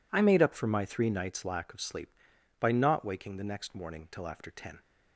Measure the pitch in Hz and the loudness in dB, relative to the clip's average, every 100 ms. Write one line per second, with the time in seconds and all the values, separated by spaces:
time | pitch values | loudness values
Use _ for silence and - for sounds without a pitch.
0 | _ 190 208 190 151 - 117 107 98 - | _ 4 6 8 6 4 0 0 -2 0
1 | 113 98 92 - 95 87 - - - 82 | 0 0 -4 -6 -4 -6 -6 -12 -10 -8
2 | 80 _ _ _ _ _ 117 120 143 156 | -12 _ _ _ _ _ 0 4 2 2
3 | 104 95 101 98 101 101 - 95 82 80 | -2 -8 -8 -8 -8 -8 -10 -10 -10 -10
4 | 80 - 85 82 - - - 76 _ _ | -14 -10 -10 -10 -14 -14 -16 -16 _ _
5 | _ | _